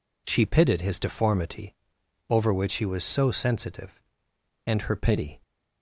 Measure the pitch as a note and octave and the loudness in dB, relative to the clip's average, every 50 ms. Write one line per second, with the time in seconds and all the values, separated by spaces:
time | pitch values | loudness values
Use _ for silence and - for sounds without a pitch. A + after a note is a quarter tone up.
0 | _ _ _ _ _ - - - A2 - - D3+ E3+ C#3 F#2+ D#2+ E2+ G2 F#2 - | _ _ _ _ _ -2 0 0 2 4 4 4 4 4 2 0 0 -2 -2 -2
1 | - F2+ - - A2+ G#2+ G#2 F#2 E2+ - - - G2 G2 _ _ _ _ _ _ | -2 -4 -2 0 0 2 2 0 -2 -4 -6 -12 -12 -14 _ _ _ _ _ _
2 | _ _ _ _ _ - A#2+ A2+ G#2+ A2+ G2 F#2+ G2 F#2+ - - A2 G2 F#2 F#2 | _ _ _ _ _ 0 0 2 2 2 0 0 0 -2 -2 -4 -4 -4 -2 -4
3 | - - - C#3+ C3+ C3 - - - B2 A#2+ A2 - A2 - - - - _ _ | -4 -2 0 0 0 2 0 0 0 0 0 0 -2 -6 -8 -10 -14 -16 _ _
4 | _ _ _ _ _ _ _ _ _ _ _ _ _ - A2 G#2+ - - G#2+ - | _ _ _ _ _ _ _ _ _ _ _ _ _ -2 -2 -2 -2 -2 -4 0
5 | - A#2+ A2 E2+ D#2+ C#2+ - - _ _ _ _ _ _ _ _ | 2 2 2 2 -2 -6 -10 -18 _ _ _ _ _ _ _ _